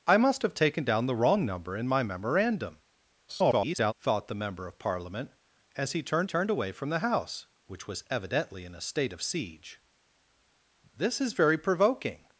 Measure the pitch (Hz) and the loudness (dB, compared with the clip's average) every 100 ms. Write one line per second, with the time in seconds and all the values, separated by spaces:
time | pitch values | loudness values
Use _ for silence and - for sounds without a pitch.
0 | - 202 262 277 202 - 156 165 123 110 | 6 6 6 2 -2 2 2 2 0 2
1 | 127 117 123 208 120 90 85 101 127 131 | 2 4 4 4 0 -2 -4 -4 0 0
2 | 113 90 107 165 226 208 85 - _ _ | 0 -4 0 0 0 -2 -6 -10 _ _
3 | _ _ _ - 170 113 107 175 107 - | _ _ _ 2 4 4 2 2 0 0
4 | - 107 - 104 104 90 90 - 107 90 | 0 0 -2 -6 -6 -6 -10 -6 -4 -4
5 | 87 101 139 _ _ _ _ - 139 170 | -6 -8 -10 _ _ _ _ -6 -4 -4
6 | 143 160 190 165 202 185 95 - 143 160 | -2 -2 0 -2 0 0 -2 -4 -4 -2
7 | 226 196 82 - - _ _ 92 - 92 | 0 -2 -2 -12 -16 _ _ -14 -10 -10
8 | - 127 95 131 - 95 90 85 - - | -6 -6 -2 -2 -2 -10 -14 -12 -6 -4
9 | 135 87 - 175 98 78 - - _ _ | -4 -4 -6 -6 -8 -12 -20 -20 _ _
10 | _ _ _ _ _ _ _ _ _ - | _ _ _ _ _ _ _ _ _ -4
11 | 196 - 262 180 151 156 190 175 208 262 | -2 0 -2 4 4 4 0 4 4 4
12 | 117 78 _ | -6 -8 _